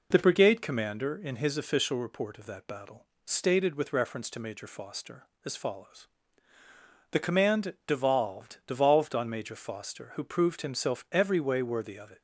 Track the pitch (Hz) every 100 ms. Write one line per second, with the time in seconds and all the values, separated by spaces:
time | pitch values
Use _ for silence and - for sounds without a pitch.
0 | _ 180 185 175 196 226 - 123 107 107
1 | 135 175 165 117 147 143 - 143 - 127
2 | 117 - 107 101 104 95 - 101 101 107
3 | _ _ - - 185 185 185 147 143 135
4 | 120 123 - - 113 104 110 - 98 -
5 | - 120 _ _ 147 - 123 98 95 -
6 | - _ _ _ _ _ - - - _
7 | _ 156 - 180 202 214 196 - - 139
8 | 131 131 107 95 - - - 127 139 151
9 | 147 120 117 113 107 110 - 101 - -
10 | 117 - 139 - 175 165 143 127 139 123
11 | - 175 196 185 135 131 123 117 110 101
12 | 104 -